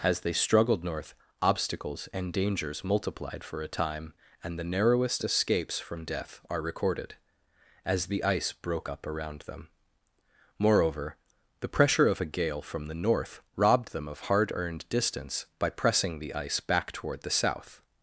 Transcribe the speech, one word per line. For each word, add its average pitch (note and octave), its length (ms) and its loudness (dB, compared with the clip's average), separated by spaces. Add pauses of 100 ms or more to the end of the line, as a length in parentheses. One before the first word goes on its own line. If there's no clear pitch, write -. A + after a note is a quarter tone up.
As F#2 180 2
they E2+ 120 -2
struggled A2 500 4
north D#2+ 300 -6 (300)
obstacles - 680 0
and F#2 220 -4
dangers F#2+ 500 -2
multiplied F#2 600 -2
for D#2 180 -6
a D#2 60 -6
time, D#2 460 -4 (300)
and E2+ 140 -6
the E2+ 60 -4
narrowest A#2 600 2
escapes - 560 0
from E2 260 -8
death - 340 -6 (100)
are E2+ 120 -2
recorded D#2+ 540 -2 (680)
as F2+ 240 0
the G2 160 -2
ice F#2+ 280 0
broke E2 380 -6
up C#2+ 180 -8
around D#2 360 -6
them; D#2 260 -12 (920)
moreover, E2 600 4 (420)
the - 100 -4
pressure C#3+ 380 6
of G2 140 2
a F2+ 40 2
gale D#2 360 -2
from D2+ 260 -6
the D#2 80 -6
north F2+ 460 0 (160)
robbed A2+ 340 4
them D2 160 -4
of D2 140 -8
hard G2+ 340 2
earned E2+ 340 -4
distance - 580 -2 (120)
by E2+ 100 2
pressing F2 500 2
the D2+ 140 -6
ice D2+ 280 -2
back - 320 0
toward C#2 300 -6
the - 140 0
south. - 440 -2 (220)